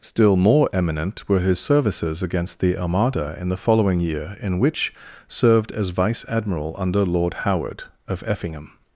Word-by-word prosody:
Still 105 -3 +4
more 110 +11 +5
eminent 90 +2 -3
were 100 -2 +4
his 90 -1 +1
services 105 - +1
against 85 -1 -3
the 90 -1 +2
Armada 90 - -1
in 90 0 -4
the 90 - -2
following 100 -3 +2
year, 85 +3 -4
in 95 -3 -2
which - - +1 0.3
served 115 -2 +3
as 105 -4 -2
vice 95 +6 -1
admiral 90 -9 -3
under 100 +1 0
Lord 85 -1 -1
Howard - - -2 0.2
of - - -5
Effingham. 80 -2 -6
90 Hz, 160 wpm, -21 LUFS, 85-105 Hz, 0.3 s, more